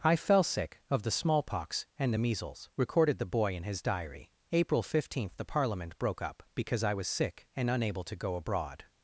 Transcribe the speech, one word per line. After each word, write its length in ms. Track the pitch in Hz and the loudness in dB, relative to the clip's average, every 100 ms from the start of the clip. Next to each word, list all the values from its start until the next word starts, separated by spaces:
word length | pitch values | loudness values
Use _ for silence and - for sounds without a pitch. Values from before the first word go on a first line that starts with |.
"I 120 | 156 | 4
fell 260 | 165 - 196 | 2 6 6
sick 400 | 175 - 82 - _ | 6 0 -4 -8 _
of 140 | 131 | 0
the 80 | 117 | 0
smallpox 720 | - 165 156 - 90 78 - - - | 0 2 2 2 -4 -4 -8 -8 -4
and 120 | 131 | 0
the 60 | 110 | 2
measles," 540 | 120 110 78 - - - | 0 -2 -4 -10 -10 -2
recorded 400 | 127 170 156 98 | 2 4 4 2
the 80 | 95 | 0
boy 280 | 120 104 | 0 0
in 100 | 90 | 0
his 180 | 95 98 | -4 -2
diary. 500 | 113 92 80 69 - _ _ | -2 -2 -4 -12 -18 _ _
"April 320 | 170 170 131 | 0 2 0
fifteenth 540 | - 156 - 139 98 - | 2 0 0 -4 -4 -6
the 80 | |
Parliament 540 | 92 151 131 95 85 - | -4 0 0 -2 -6 -2
broke 240 | 117 92 | -2 -2
up 200 | 85 - - - | -6 -8 -10 -6
because 280 | - 113 | -2 0
I 100 | 104 | 0
was 140 | 101 92 | -2 -4
sick 420 | - 117 - - | -2 -2 -2 -12
and 160 | - 123 | -2 0
unable 360 | 123 110 92 87 | 0 0 -2 -6
to 100 | 92 | -6
go 200 | 101 90 | -4 -4
abroad." 500 | 82 95 73 67 - _ | -2 -2 -2 -10 -18 _